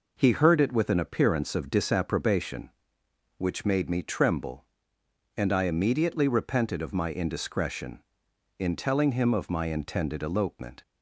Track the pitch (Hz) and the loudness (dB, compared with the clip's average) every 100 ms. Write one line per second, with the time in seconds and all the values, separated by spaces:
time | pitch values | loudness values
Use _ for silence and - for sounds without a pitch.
0 | _ _ 131 107 156 160 143 120 107 92 | _ _ 4 6 6 6 4 2 2 0
1 | 80 - 127 78 71 90 69 104 - 98 | 0 2 2 2 0 -4 0 -2 2 -2
2 | 90 95 107 95 - 62 - _ _ _ | 0 0 2 0 -2 -10 -12 _ _ _
3 | _ _ _ _ 92 - 101 95 80 85 | _ _ _ _ -4 0 0 0 0 -4
4 | - - 135 78 69 65 _ _ _ _ | -4 0 0 2 -4 -12 _ _ _ _
5 | _ _ _ - 98 95 92 82 104 131 | _ _ _ -4 0 0 0 2 0 2
6 | 170 160 143 117 - 127 117 78 78 92 | -2 0 0 0 0 -2 0 -4 -4 -2
7 | 82 85 82 78 - - 78 - 65 60 | -2 -2 -4 -4 -6 -4 -4 -6 -10 -12
8 | _ _ _ _ _ _ 90 85 - 139 | _ _ _ _ _ _ -4 -2 -2 0
9 | 147 120 120 110 76 82 82 78 73 98 | 0 2 0 0 -2 -4 -2 -4 -4 -4
10 | 78 73 76 95 95 _ 62 65 _ _ | -4 -4 -4 -2 -4 _ -16 -16 _ _